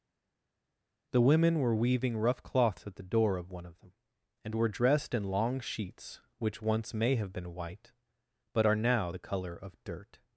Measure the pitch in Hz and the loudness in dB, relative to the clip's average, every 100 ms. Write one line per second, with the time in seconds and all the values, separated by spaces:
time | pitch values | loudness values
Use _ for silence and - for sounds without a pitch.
0 | _ _ _ _ _ _ _ _ _ _ | _ _ _ _ _ _ _ _ _ _
1 | _ 123 120 160 165 165 123 110 123 123 | _ 4 6 6 4 2 2 2 2 2
2 | 123 113 113 127 - 127 120 - - - | 0 0 0 -2 -2 2 2 0 -12 -12
3 | 95 113 110 92 90 90 87 82 95 _ | -2 2 2 0 -4 -12 -12 -18 -20 _
4 | _ _ _ _ 110 110 113 98 123 147 | _ _ _ _ -6 0 0 2 2 2
5 | - 113 98 95 117 131 - - 95 - | 0 -4 -2 0 0 -2 -6 -6 -8 -10
6 | - - _ _ 110 - 110 110 110 110 | -18 -18 _ _ -4 -2 0 0 -2 -2
7 | 117 123 101 92 87 85 85 85 - _ | 0 0 -2 -6 -8 -8 -8 -10 -18 _
8 | _ _ _ _ _ 113 107 107 117 120 | _ _ _ _ _ 2 2 2 2 0
9 | 87 90 - 95 90 85 95 _ - 85 | -2 -6 -4 -4 -4 -8 -12 _ -10 -10
10 | 101 - _ | -12 -20 _